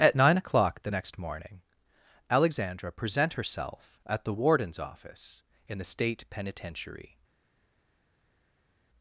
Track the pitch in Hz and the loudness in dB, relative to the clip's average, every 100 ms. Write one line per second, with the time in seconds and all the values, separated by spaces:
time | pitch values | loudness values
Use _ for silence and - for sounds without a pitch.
0 | 156 131 135 180 - 127 92 - 104 98 | 6 8 6 6 4 4 4 0 -4 -4
1 | - - 85 78 - 95 _ _ _ _ | -4 -8 -8 -8 -12 -20 _ _ _ _
2 | _ _ _ 127 165 143 95 92 87 - | _ _ _ 4 4 2 -4 -4 -8 -4
3 | 113 139 165 - 107 - - - - _ | -2 0 0 0 -4 -4 -6 -8 -20 _
4 | - 110 - 104 139 156 95 82 71 - | -6 -4 -2 0 4 4 2 -6 -8 -10
5 | 78 - - - _ _ - 101 90 - | -18 -8 -8 -8 _ _ -10 -8 -6 -2
6 | 117 113 - - 98 - 87 80 - - | -2 -2 -10 -8 -8 -8 -10 -10 -12 -14
7 | - _ _ _ _ _ _ _ _ _ | -16 _ _ _ _ _ _ _ _ _
8 | _ _ _ _ _ _ _ _ _ _ | _ _ _ _ _ _ _ _ _ _